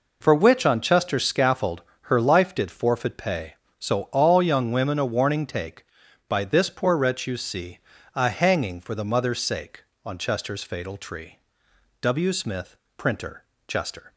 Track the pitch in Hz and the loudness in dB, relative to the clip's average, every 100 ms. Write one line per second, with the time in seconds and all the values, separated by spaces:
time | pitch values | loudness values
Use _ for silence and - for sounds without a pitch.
0 | _ _ - 151 214 254 156 113 - 175 | _ _ 4 6 6 6 2 0 4 2
1 | 175 180 - - 131 131 95 85 _ _ | 2 -4 -2 2 2 2 -2 -6 _ _
2 | - 123 120 170 185 - 95 - 117 120 | 0 2 6 4 4 -2 -4 -2 0 0
3 | 123 - 113 87 80 _ _ _ - 101 | -4 -6 -4 -4 -6 _ _ _ -2 -2
4 | - 139 156 180 180 139 120 123 135 147 | 0 2 4 4 4 0 0 0 0 0
5 | 135 117 139 151 143 110 82 - _ _ | 0 2 2 0 -2 -6 -6 -12 _ _
6 | _ _ _ 104 98 156 190 - 185 165 | _ _ _ -4 2 2 0 -2 0 2
7 | 127 127 - 123 - 95 87 - _ - | 0 -2 -6 -8 -6 -8 -10 -14 _ -20
8 | - - 123 - 180 180 104 87 - 107 | -12 -2 -2 2 2 2 -2 -6 -8 -6
9 | 104 120 123 120 - 95 73 - _ _ | 0 0 0 -4 -4 -6 -8 -20 _ _
10 | 113 92 - 104 - 101 - 87 90 98 | -12 -8 -4 -4 -4 -10 -8 -8 -8 -12
11 | - 82 82 _ _ _ _ _ _ _ | -12 -12 -12 _ _ _ _ _ _ _
12 | 123 131 180 185 117 92 - _ _ - | -2 0 -2 -2 -4 -6 -8 _ _ -6
13 | - 107 82 - _ _ - 101 - - | -4 -4 -8 -14 _ _ -6 -4 -4 -12
14 | - | -20